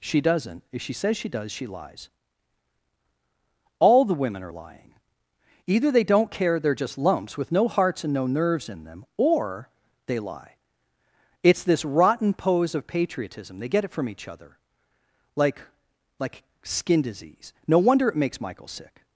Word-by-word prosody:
"She 155 - 0
doesn't. 160 - -1
If 125 - -7
she - - -7
says 200 - -1
she 225 - -7
does 105 -3 -7
she 125 +5 -8
lies. 95 -3 -15 1.7
All 255 +4 +8
the 200 - 0
women 125 - -4
are 85 - -12
lying. 85 -1 -18 0.7
Either 230 +11 +2
they 240 -4 +4
don't 205 +2 +3
care 170 -4 0
they're 150 -2 +1
just 135 -1 -7
lumps, 180 +5 0
with 140 +1 -6
no 195 +7 +3
hearts 185 -6 0
and 145 - -2
no 130 -2 -1
nerves 160 +1 -1
in 80 -7 -13
them 80 +4 -18
or 310 +8 0 0.4
they - - -3
lie. - - -12 0.9
"It's 175 0 +6
this 170 -4 +2
rotten 185 - +3
pose 175 -4 0
of 150 - -4
patriotism. 115 - -6
They 120 - -8
get 205 +1 +2
it 195 - -8
from 150 -5 -4
each 100 -4 -12
other, - - -18 0.8
like 145 -3 0 0.6
like - - -8 0.2
skin 90 - +1
disease. 95 - -13
No 160 +2 +6
wonder 260 +6 +5
it 225 - 0
makes 140 -4 -2
Michael - - -11
sick." - - -15
155 Hz, 170 wpm, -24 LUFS, 120-190 Hz, 1.7 s, All